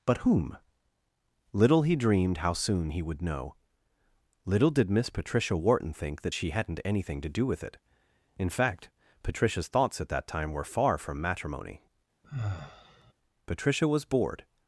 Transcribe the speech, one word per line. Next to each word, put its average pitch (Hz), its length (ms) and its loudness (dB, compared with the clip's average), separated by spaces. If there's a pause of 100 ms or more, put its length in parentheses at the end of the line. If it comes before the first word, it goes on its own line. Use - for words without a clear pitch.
But 123 140 4
whom? 135 380 2 (960)
Little 131 300 6
he 165 120 4
dreamed 98 420 4
how 85 160 0
soon 85 380 0
he 82 100 -4
would 80 200 -6
know. 73 340 -4 (920)
Little 104 260 4
did 127 180 2
Miss 107 200 2
Patricia - 460 -2
Wharton 82 380 2
think 76 280 -8
that - 140 -4
she 82 180 -4
hadn't 85 340 -4
anything 92 360 -2
to 78 80 -6
do 110 160 0
with 107 180 -4
it. - 140 -12 (600)
In 92 120 0
fact, 123 400 -4 (340)
Patricia's 90 440 -2
thoughts 127 320 0
at 78 100 -6
that 71 180 -4
time 78 260 -4
were 73 100 -4
far 117 340 0
from 73 240 -8
matrimony. 73 600 -8 (1600)
Patricia 143 420 0
was 147 160 0
bored. 110 400 -2 (220)